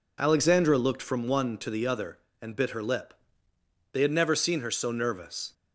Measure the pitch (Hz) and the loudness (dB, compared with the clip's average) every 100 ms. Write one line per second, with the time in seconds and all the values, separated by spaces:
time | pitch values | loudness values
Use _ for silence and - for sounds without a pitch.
0 | _ - 143 156 156 180 160 135 127 127 | _ -2 2 4 6 4 6 4 2 -2
1 | - 123 120 135 127 110 - 110 123 120 | -4 -4 0 0 0 -4 -6 -4 -2 -2
2 | 90 - _ _ 113 104 127 113 107 120 | -6 -10 _ _ -10 -2 -2 -2 -2 -4
3 | - - _ _ _ _ _ _ _ 131 | -4 -20 _ _ _ _ _ _ _ 0
4 | 143 156 160 151 - 170 120 - 123 117 | 0 2 2 2 0 -2 -2 -4 -2 -2
5 | 120 95 85 - - _ _ | -2 -4 -10 -10 -12 _ _